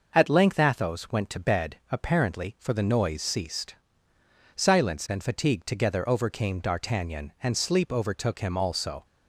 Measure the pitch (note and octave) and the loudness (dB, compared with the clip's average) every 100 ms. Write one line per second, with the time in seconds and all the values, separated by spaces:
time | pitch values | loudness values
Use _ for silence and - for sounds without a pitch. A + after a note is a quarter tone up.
0 | _ E3 D#3 D#3 G3 - D3+ B2+ F2 E2+ | _ 4 6 6 4 4 2 2 -2 -4
1 | - A2 G2+ F#2 - G2 D#2 - _ C3 | -4 -4 -2 -4 0 0 -2 -10 _ -6
2 | - E3+ A2 - F2+ - - G#2+ G2+ A#2+ | 0 2 2 -2 -8 -6 -4 0 2 2
3 | F#2 D#2 - - D#2+ - - - _ _ | 2 -2 -4 -4 -6 -8 -10 -16 _ _
4 | _ _ _ _ _ - - F#3 A2+ D#2 | _ _ _ _ _ 0 4 4 4 -2
5 | - G2 - - D3+ G#2 - G#2 A2 F#2 | -4 -4 -4 0 0 0 -4 -2 0 0
6 | G#2 B2 A#2 - G#2 F#2 F#2+ F2 - A2 | 0 0 -2 -2 -4 -2 -2 -4 -2 -4
7 | E2+ D2+ D2 _ B2+ A2+ - F#3 E3+ B2 | -4 -8 -10 _ -4 -2 0 0 0 -2
8 | G#2+ F#2+ B2 - G2 F2+ F#2+ - - C#2+ | -2 -2 -4 -2 -4 0 -2 -2 -6 -10
9 | _ _ | _ _